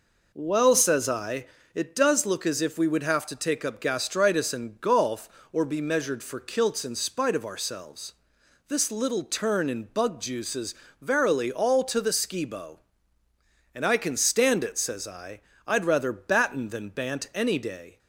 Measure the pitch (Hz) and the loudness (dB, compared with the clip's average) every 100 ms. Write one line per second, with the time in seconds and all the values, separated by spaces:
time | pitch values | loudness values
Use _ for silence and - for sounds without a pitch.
0 | _ _ _ 147 156 208 254 247 - 147 | _ _ _ -8 0 6 8 8 6 4
1 | 127 120 107 131 127 - _ 165 165 - | 2 -2 -2 -6 -8 -20 _ -6 -4 4
2 | 285 294 202 180 170 143 156 160 160 156 | 4 4 2 0 0 0 -2 0 0 2
3 | 147 156 - 139 165 147 143 113 147 131 | 2 0 -2 -6 -2 -2 -4 -4 -2 -2
4 | - 185 202 170 - 127 117 107 202 247 | -2 2 2 2 -2 -4 -8 -6 2 4
5 | 131 110 - - - 160 147 151 151 160 | 4 -2 -10 -20 -6 -2 0 -2 0 -2
6 | 139 123 - 127 - - 226 - 131 117 | -2 -8 -8 -12 -6 0 0 0 -8 -6
7 | - - 262 160 107 92 - 107 82 73 | -6 -2 0 0 -4 -8 -8 -8 -14 -16
8 | - _ _ _ _ _ _ 285 - 220 | -16 _ _ _ _ _ _ -2 -2 0
9 | 254 226 143 - 220 202 151 117 104 202 | -2 -2 -4 -2 0 2 0 -2 -4 0
10 | 240 147 110 123 107 135 113 - - _ | 0 -2 -8 -6 -6 -6 -8 -12 -20 _
11 | 139 285 247 143 120 - 226 262 254 233 | -2 2 2 2 0 0 2 2 2 -2
12 | 214 - - 185 139 104 80 82 _ _ | 0 -2 -2 -4 -6 -6 -12 -16 _ _
13 | _ _ _ _ _ _ _ 127 165 233 | _ _ _ _ _ _ _ -4 0 0
14 | 190 123 - - 262 214 113 - - 101 | 0 0 2 4 4 4 0 -4 -6 -6
15 | 101 90 90 107 _ _ - 226 170 151 | -10 -12 -14 -16 _ _ -2 0 4 2
16 | 127 104 - 202 240 139 110 110 104 117 | 2 -4 2 2 2 -2 -6 -6 -8 -6
17 | 127 139 - 185 240 160 113 92 87 _ | -4 -6 -6 -2 0 0 -4 -8 -16 _